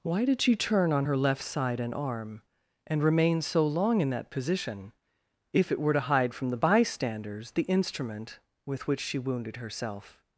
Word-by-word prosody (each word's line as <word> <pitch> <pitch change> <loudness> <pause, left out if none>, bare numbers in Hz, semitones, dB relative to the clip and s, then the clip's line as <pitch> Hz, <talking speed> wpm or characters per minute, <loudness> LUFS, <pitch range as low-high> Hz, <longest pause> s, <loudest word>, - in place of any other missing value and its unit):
Why 180 +7 0
did 265 -2 +2
she 245 - +6
turn 195 -5 +2
on 140 -1 +2
her 140 -1 0
left 135 0 +1
side 125 -4 -2
and 120 0 -4
arm 115 -6 -6 0.4
and 155 -1 -1
remain 165 +1 +4
so 160 0 +2
long 195 +8 +2
in 135 -4 +1
that 125 - -6
position, 125 - -4 0.6
if 185 - +3
it - - 0
were 150 0 +3
to 145 - +3
hide 130 -2 +2
from 130 0 -4
the 125 - -2
bystanders 115 - +1
the 165 - 0
instrument 130 - -3 0.3
with 135 -2 -6
which 140 -2 0
she 140 - -3
wounded 125 -3 -5
herself? 110 -3 -9
140 Hz, 185 wpm, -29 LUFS, 120-165 Hz, 0.6 s, she